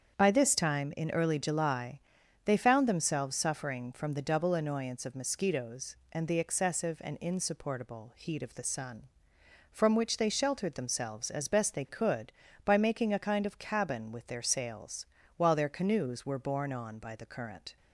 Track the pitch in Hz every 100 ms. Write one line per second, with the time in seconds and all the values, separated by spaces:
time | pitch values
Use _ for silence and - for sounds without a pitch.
0 | _ - 202 220 285 - 160 143 143 -
1 | 160 - 165 151 151 151 156 127 123 139
2 | _ _ _ _ - 208 247 269 254 175
3 | - 147 139 - 165 151 147 127 123 -
4 | 151 143 139 156 175 175 151 143 131 123
5 | 135 135 127 - 190 151 117 127 - -
6 | _ 160 165 170 165 - 185 160 170 160
7 | 147 151 170 185 - 156 147 131 117 117
8 | 110 - - 151 127 - - - 127 110
9 | 131 _ _ _ - - _ - 220 220
10 | 233 - 214 - 277 269 170 - 160 -
11 | 117 107 - 147 135 208 202 - 135 -
12 | 226 120 110 _ - - - 202 220 220
13 | 220 202 - 208 202 - - 214 180 120
14 | 110 117 - 120 - - 120 104 85 -
15 | - _ - - 170 156 147 - 190 220
16 | 131 120 - 135 135 139 143 127 113 110
17 | 113 113 117 - 117 95 - - _